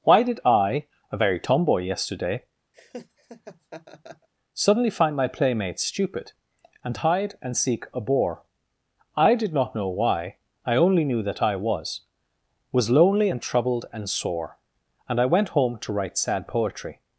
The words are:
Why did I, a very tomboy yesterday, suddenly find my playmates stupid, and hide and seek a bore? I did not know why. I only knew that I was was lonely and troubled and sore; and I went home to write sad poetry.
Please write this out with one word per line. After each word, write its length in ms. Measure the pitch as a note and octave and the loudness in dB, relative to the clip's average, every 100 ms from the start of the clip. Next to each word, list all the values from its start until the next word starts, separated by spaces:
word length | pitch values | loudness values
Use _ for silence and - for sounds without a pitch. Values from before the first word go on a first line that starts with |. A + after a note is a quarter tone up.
Why 200 | - F#3+ | 6 4
did 160 | B3 A3 | 4 0
I, 420 | B2 A2 G2 C3+ - _ _ | 2 4 4 -2 -6 _ _
a 60 | G2 | 0
very 220 | G#2 F2+ | 2 2
tomboy 440 | - C3+ E3 G2 | 2 2 4 2
yesterday, 580 | F#2 F2+ - F#2 F2+ A2+ _ _ _ _ _ A#3+ - _ _ A#3+ - E3+ _ D#3+ - - - - _ _ _ | 0 -4 -4 -4 -4 -4 _ _ _ _ _ -18 -18 _ _ -20 -20 -20 _ -20 -18 -20 -20 -20 _ _ _
suddenly 340 | - - G#3 A#3+ | -2 2 2 0
find 260 | - D#3+ | 0 0
my 120 | C#3+ B2+ | 2 -2
playmates 560 | - C3+ A#2 F#2+ F2 | 0 0 0 -2 -4
stupid, 480 | - - G3 - - _ _ _ _ _ | -6 -2 -2 -4 -12 _ _ _ _ _
and 140 | B2 A2 | -8 -2
hide 380 | D#3+ F3+ G3+ - | 0 0 -4 -8
and 160 | B2+ | -6
seek 300 | B2 - A2+ - | -4 -2 -2 -4
a 80 | B2+ | -8
bore? 400 | A2 C3+ F#2 E2 _ _ _ _ _ _ _ | -2 0 0 -4 _ _ _ _ _ _ _
I 200 | - F3 | 2 2
did 180 | A#3 G#3+ | 2 0
not 220 | D3+ A#2 | 0 0
know 140 | A2 G2 | -2 -4
why. 480 | F#2 A#2 F2 F2 - _ _ | 0 0 0 -4 -12 _ _
I 100 | - | -2
only 300 | A#2+ F3+ F#3 | 2 4 2
knew 160 | D3 A#2+ | 2 0
that 180 | G2+ F#2+ | -2 0
I 140 | A2 | -2
was 460 | G2 G#2+ F2+ D#2 - _ _ _ _ _ _ _ | 0 -2 -2 -4 -14 _ _ _ _ _ _ _
was 160 | B2+ G#2+ | 0 4
lonely 400 | C3 F3+ G3+ G#3 | 6 6 4 0
and 160 | B2+ | -2
troubled 420 | - B2 A#2+ A#2+ - | -2 -2 0 -4 -6
and 160 | A2+ G2+ | -10 -8
sore; 480 | - F#2+ E2+ D#2+ - _ _ _ _ - | -6 -4 -6 -8 -14 _ _ _ _ -4
and 140 | A#2 | -2
I 60 | B2+ | 2
went 240 | F3+ G#3 | 0 0
home 280 | D3+ B2 A#2 | 0 0 -2
to 120 | - | -6
write 240 | G#2 F#2+ - | -4 -4 -4
sad 300 | - G2+ E2+ | -4 -4 -2
poetry. 540 | A#2 G#2+ - D#2+ - _ | -2 -2 -4 -12 -14 _